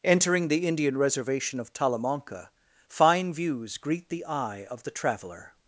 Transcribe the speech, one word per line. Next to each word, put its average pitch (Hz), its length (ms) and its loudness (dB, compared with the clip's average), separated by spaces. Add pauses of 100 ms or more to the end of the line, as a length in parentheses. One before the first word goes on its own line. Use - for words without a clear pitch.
Entering 180 440 4
the 165 200 0
Indian 151 300 0
reservation 135 640 -2
of 113 140 -10
Talamanca, 123 760 -4 (400)
fine 175 460 4
views 143 460 -4
greet 165 320 -4
the 170 140 -6
eye 113 460 -4
of 123 140 -10
the - 80 -6
traveler. 98 640 -4 (120)